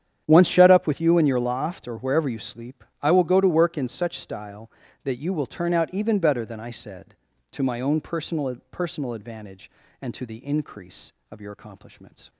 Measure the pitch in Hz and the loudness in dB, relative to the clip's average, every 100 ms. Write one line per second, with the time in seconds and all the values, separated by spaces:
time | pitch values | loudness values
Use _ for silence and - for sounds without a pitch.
0 | _ _ - 160 180 - 180 185 165 139 | _ _ 6 6 8 8 8 8 4 0
1 | 165 170 151 127 123 127 156 - - 110 | 2 4 4 2 -2 -2 -6 -8 -12 -8
2 | 131 147 147 113 - 113 120 - _ _ | 0 0 0 -6 -10 -12 -14 -16 _ _
3 | 143 180 165 185 190 160 165 - 127 - | 2 2 4 4 4 4 2 2 -4 -2
4 | 175 - - 110 104 101 113 _ _ _ | -4 -6 -10 -10 -10 -14 -18 _ _ _
5 | 135 127 156 180 131 - 175 170 160 190 | -8 -4 -4 -2 -4 -4 0 0 0 -2
6 | 208 208 160 127 110 110 117 - - 92 | 0 2 2 0 -4 -8 -10 -10 -12 -14
7 | - - _ _ _ - 131 120 131 156 | -18 -20 _ _ _ -4 -2 0 0 -2
8 | - 165 - 160 139 123 _ - 175 - | -2 -6 -4 -4 -4 -6 _ -6 -6 -4
9 | 131 113 107 110 104 95 - _ _ _ | -6 -6 -10 -12 -14 -16 -20 _ _ _
10 | 131 - 117 110 139 151 143 107 90 - | -10 -8 -10 -10 -4 -4 -4 -14 -14 -14
11 | - _ _ 107 104 104 107 95 101 - | -16 _ _ -14 -14 -14 -16 -18 -20 -20
12 | 98 - - | -20 -20 -20